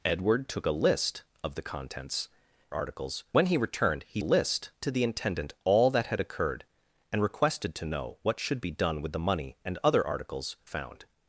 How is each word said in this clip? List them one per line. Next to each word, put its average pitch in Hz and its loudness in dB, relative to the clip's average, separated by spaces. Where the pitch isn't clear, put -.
Edward 95 2
took - -6
a 80 2
list - 0
of 73 -6
the 78 -4
contents, - -8
articles 73 -6
when 165 8
he 180 4
returned 98 0
he - -4
list - 0
to 143 -2
the 127 2
intendant 92 -2
all 110 6
that 123 0
had - -2
occurred, 78 -4
and 107 2
requested 104 0
to - -6
know 71 -4
what 110 0
should 135 -2
be 90 -4
done 78 0
with 76 -4
the 82 -2
money 82 0
and 92 -4
other 135 4
articles 69 -6
found. 65 -10